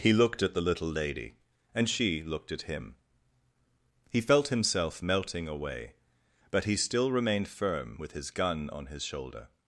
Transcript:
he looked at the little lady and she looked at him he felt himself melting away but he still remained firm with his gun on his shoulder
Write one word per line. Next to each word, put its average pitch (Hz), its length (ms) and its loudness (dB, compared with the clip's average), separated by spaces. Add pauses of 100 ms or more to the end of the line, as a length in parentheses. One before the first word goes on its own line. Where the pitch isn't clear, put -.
he 110 120 8
looked 113 280 6
at 95 140 2
the 87 120 2
little 85 200 0
lady 73 480 -4 (400)
and 233 120 2
she 87 360 0
looked 80 280 -6
at 78 120 -8
him 65 320 -8 (1120)
he 120 100 2
felt 143 280 4
himself 95 560 0
melting 90 440 -2
away 71 460 -8 (560)
but 95 140 2
he 104 120 2
still 127 360 0
remained 110 360 2
firm 69 540 -4
with 76 140 -10
his 73 180 -8
gun 82 440 -2
on 71 140 -10
his 71 160 -10
shoulder - 480 -10 (180)